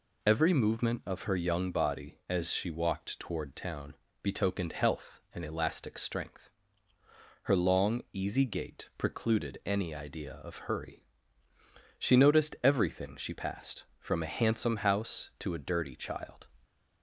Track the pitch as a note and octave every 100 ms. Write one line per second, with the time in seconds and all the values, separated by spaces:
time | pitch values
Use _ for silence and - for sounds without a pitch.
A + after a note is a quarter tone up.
0 | _ _ - A2 E3 E3 G#2+ A2+ A#2 A#2
1 | - F#2 - F#2 E2+ E2+ F#2 E2+ D2+ C#2+
2 | D2 - - F2+ D#2+ - F2+ D#2+ E2+ D#2
3 | - - - E2 D2 - F2+ D2+ C#2+ -
4 | _ _ G2+ F#2+ F#2+ - E2+ - A2+ -
5 | - - _ F2 D#2+ D#2+ D#2+ - - -
6 | - F#2+ - - - _ _ _ _ _
7 | _ - - _ - F#2 F2+ F#2 G2+ A#2+
8 | - G2 G2 A#2 C3 F2+ - - - -
9 | - - A#2 A2 D2+ - - G2+ E2+ D2
10 | D2 D#2 C#2+ C#2 E2+ - - G#2 - -
11 | _ _ _ _ _ _ - - - _
12 | - B2+ C#3+ D#3 D3+ - C3+ C#3 F2 -
13 | D2+ D2+ - - D2+ - - - - _
14 | - F2 D#2+ - A2 A2+ A#2+ G#2+ G#2 G2+
15 | A2+ - - _ G2 E2+ C#2 E2+ D2 C#2+
16 | - - - - - - _ _ _ _